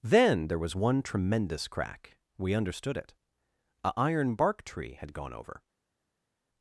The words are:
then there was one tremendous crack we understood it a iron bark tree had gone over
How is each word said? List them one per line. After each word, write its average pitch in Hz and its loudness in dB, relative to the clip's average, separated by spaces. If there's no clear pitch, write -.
then 127 6
there 85 0
was 82 -4
one 120 2
tremendous 95 0
crack - -8
we 95 -2
understood 110 -2
it - -10
a 95 0
iron 139 2
bark 160 0
tree 64 -10
had - -12
gone 67 -10
over - -14